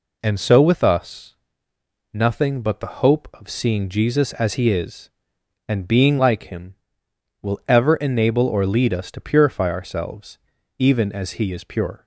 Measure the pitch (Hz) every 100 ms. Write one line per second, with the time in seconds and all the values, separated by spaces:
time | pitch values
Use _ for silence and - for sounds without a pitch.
0 | _ _ 110 101 - 127 156 180 104 87
1 | - - - _ _ _ _ _ _ _
2 | _ 107 117 - 143 135 107 - - -
3 | 135 151 - - 98 - 120 107 98 98
4 | 117 127 139 - 113 - 120 95 82 -
5 | - _ _ _ _ _ - 104 90 117
6 | 139 143 131 110 - 87 92 - _ _
7 | _ _ _ _ 101 98 - 120 131 160
8 | 147 120 113 117 123 101 98 113 123 90
9 | - - - 151 147 - 90 90 - 87
10 | 85 110 - - _ _ _ _ 131 123
11 | 101 101 92 - 101 87 - - 92 101